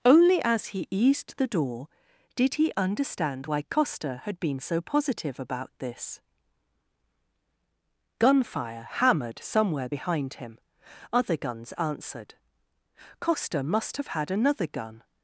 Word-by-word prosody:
Only 340 +8 +9
as 230 -2 +2
he 190 -5 -5
eased 245 +9 +2
the 265 - +2
door 140 - -2 0.5
did 260 +1 +3
he 315 +1 +3
understand 185 - -1
why 150 -1 -1
Costa 150 - -1
had 205 -4 -6
been 140 -5 -2
so 165 +4 -1
positive 230 - -1
about 130 0 -6
this. 125 -2 -7 2.0
Gunfire 225 - +3
hammered 150 - +2
somewhere 160 - 0
behind 145 0 -2
him; 115 -3 -12 0.5
other 240 -9 +3
guns 115 -3 -7
answered. 155 -3 -5 0.9
Costa 295 - 0
must 215 +10 -1
have 285 - -4
had 150 +1 -3
another 220 - +2
gun. 110 -5 -9
165 Hz, 120 wpm, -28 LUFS, -, 2.0 s, Only